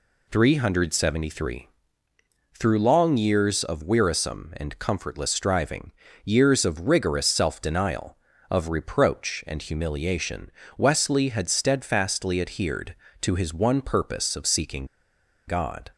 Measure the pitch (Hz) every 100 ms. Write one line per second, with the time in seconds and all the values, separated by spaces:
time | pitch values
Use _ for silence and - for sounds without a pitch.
0 | _ _ _ 107 120 156 117 90 85 -
1 | 82 78 78 - 67 60 - _ _ _
2 | _ _ _ _ _ - 113 110 107 160
3 | 170 131 107 104 104 101 - 80 78 117
4 | 95 73 - 52 76 - 73 - - 101
5 | - 71 67 - 98 92 73 - - _
6 | - - - 113 139 131 95 78 95 165
7 | 90 71 - - 82 - 78 82 98 67
8 | - _ _ _ _ 92 80 82 - -
9 | 123 - - - - 78 - 78 82 73
10 | 85 87 - 52 50 - - - 127 151
11 | - 143 135 110 90 - 135 135 - 110
12 | 95 - 95 90 87 - 87 55 - -
13 | - _ - 90 82 82 110 135 131 98
14 | - 55 - - - - 76 67 67 _
15 | _ _ _ _ - 87 71 50 -